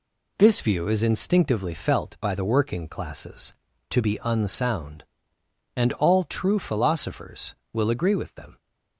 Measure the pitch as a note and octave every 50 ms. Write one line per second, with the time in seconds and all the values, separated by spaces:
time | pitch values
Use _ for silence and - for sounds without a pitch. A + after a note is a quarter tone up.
0 | _ _ _ _ _ _ _ - G3 A3+ G#3+ - - A2+ G2 E2+ E2+ G2 A2 G#2
1 | A2+ A2+ A2 - - - F3 F3+ E3 - B2 G2+ G2 F2 E2 - - - C#3 G#2+
2 | D#2+ - - - - G#2 F#2+ F#2+ F#2 G2 A#2+ C#3 C#3 - - F2 D#2+ D#2 - -
3 | F2 D2+ D2+ - - - - - - - - _ _ _ _ _ _ _ - B2
4 | A2 G#2+ G#2+ - - A#2 A#2 A2+ G#2 G2 - - B2 B2 A2+ F2 D2+ D2 D2+ D2+
5 | - _ _ _ _ _ _ _ _ _ _ _ _ _ _ B2+ A#2+ A#2+ - -
6 | D3+ E3 F#3 F#3 F3 _ - - - F#3 G#3 G#3 - - A2 G#2 A#2 C#3+ E3 D#3
7 | - - - - - - - - - - - _ _ _ - A2+ G#2+ G#2+ A#2+ B2
8 | E3 F#3+ G#3 D#3 F#2 - _ - - D2+ - _ _ _ _ _ _ _ _